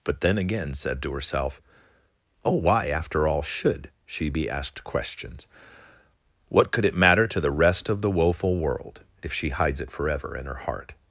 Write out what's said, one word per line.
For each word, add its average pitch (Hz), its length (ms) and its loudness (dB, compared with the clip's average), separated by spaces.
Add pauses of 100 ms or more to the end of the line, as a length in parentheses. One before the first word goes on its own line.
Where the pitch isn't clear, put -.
But - 180 -2
then 92 160 2
again 92 360 -2
said 67 300 -4
to 69 100 -4
herself, 69 480 -2 (800)
"Oh - 120 2
why, 98 320 4
after 78 400 0
all, 76 140 2
should - 500 -2 (140)
she - 240 -4
be 69 200 -2
asked 69 340 -6
questions? - 640 -8 (1000)
What - 220 6
could 104 140 2
it 80 100 2
matter 92 320 6
to - 120 -2
the 76 120 0
rest 82 360 4
of 101 140 -2
the 104 100 0
woeful 90 460 2
world 76 440 -4 (220)
if 71 80 -6
she - 180 -4
hides 69 300 0
it - 120 -8
forever 73 440 -4
in 65 100 -8
her 65 100 -8 (100)
heart?" - 280 -8 (160)